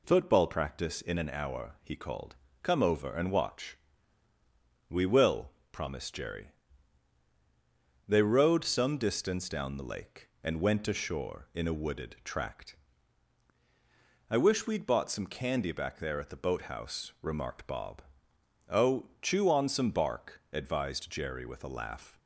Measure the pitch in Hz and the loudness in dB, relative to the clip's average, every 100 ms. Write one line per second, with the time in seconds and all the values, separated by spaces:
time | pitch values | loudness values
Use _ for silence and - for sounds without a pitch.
0 | - 185 - 101 82 85 76 - 82 - | 6 4 8 6 6 2 -2 -2 -4 -4
1 | - 87 76 71 71 64 62 - - 73 | -4 -2 -2 -4 -6 -6 -10 -14 -10 -8
2 | - 58 - - _ _ - 170 95 78 | -6 -8 -10 -18 _ _ 0 4 4 2
3 | 67 67 90 95 53 - - - _ _ | -2 -4 2 2 0 -6 -16 -16 _ _
4 | _ _ _ _ _ _ _ _ _ 90 | _ _ _ _ _ _ _ _ _ 0
5 | 92 123 113 60 52 _ _ - 69 65 | 4 6 6 4 -6 _ _ -8 -8 -6
6 | - - 58 50 52 _ _ - _ _ | -10 -8 -10 -10 -14 _ _ -20 _ _
7 | _ _ _ _ _ _ _ _ _ _ | _ _ _ _ _ _ _ _ _ _
8 | - 104 104 123 151 165 - - 127 147 | 2 4 6 6 6 4 2 0 0 2
9 | 107 - - 90 - 76 67 69 64 50 | 0 -2 -4 -4 -4 -4 -4 -6 -8 -8
10 | - - - _ 80 80 98 107 107 98 | -10 -20 -20 _ -4 2 2 2 0 -4
11 | - 80 55 50 - 85 82 78 76 67 | -4 -4 -6 -10 -10 -4 -2 0 -2 -4
12 | 60 - - - 60 - - - _ _ | -10 -12 -8 -6 -6 -10 -20 -20 _ _
13 | _ _ _ _ _ _ _ _ _ _ | _ _ _ _ _ _ _ _ _ _
14 | _ _ _ 113 175 220 - 214 - 117 | _ _ _ 4 6 4 -2 -4 2 0
15 | - - 95 - 127 131 90 73 69 - | 2 -6 -6 -6 -2 0 -2 -4 -6 -4
16 | 78 73 71 71 90 90 - 58 57 - | -4 -4 -6 -4 -2 -2 -4 -10 -8 -10
17 | - _ 80 76 62 - - 65 50 - | -10 _ -6 -4 -6 -10 -8 -6 -6 -12
18 | - - _ _ _ _ _ 92 127 131 | -20 -20 _ _ _ _ _ 2 4 2
19 | - _ - 185 196 147 139 - 120 85 | -6 _ -2 2 4 4 2 0 0 2
20 | 73 58 - - _ 73 71 78 69 67 | 0 -2 -12 -20 _ -6 -2 -2 -2 -6
21 | - - 69 64 62 62 67 62 55 58 | -8 -6 -6 -6 -10 -10 -10 -8 -8 -10
22 | - _ | -16 _